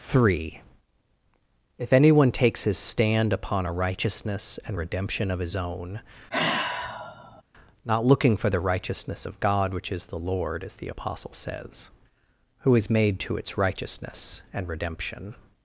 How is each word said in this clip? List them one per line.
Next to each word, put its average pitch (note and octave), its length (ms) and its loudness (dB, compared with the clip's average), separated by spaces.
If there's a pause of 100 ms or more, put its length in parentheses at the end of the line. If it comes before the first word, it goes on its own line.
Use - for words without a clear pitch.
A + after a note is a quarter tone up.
Three, F#2 560 2 (1160)
If B2 160 0
anyone C#3+ 400 8
takes - 300 4
his G2+ 140 2
stand A2 540 2
upon F#2+ 340 -2
a E2+ 60 -4
righteousness F#2+ 960 -2
and G#2+ 100 -4
redemption F#2+ 540 -4
of F2+ 80 -2
his F2 180 -4
own, F2+ 440 -6 (1900)
not A2+ 200 0
looking B2+ 320 6
for G#2+ 120 0
the F2+ 120 0
righteousness F#2 680 -4
of F#2 160 -10
God G2 320 0
which F2+ 180 -8
is F2+ 160 -6
the - 120 -8
Lord, E2+ 440 -4
as - 140 -12
the - 140 -10
apostle - 440 -8
says, - 580 -8 (720)
Who C3 120 4
is A2 160 2
made G#2+ 300 2
to - 160 -4
its - 200 -8
righteousness - 840 -4 (100)
and F#2 140 -6
redemption? E2 720 -8 (280)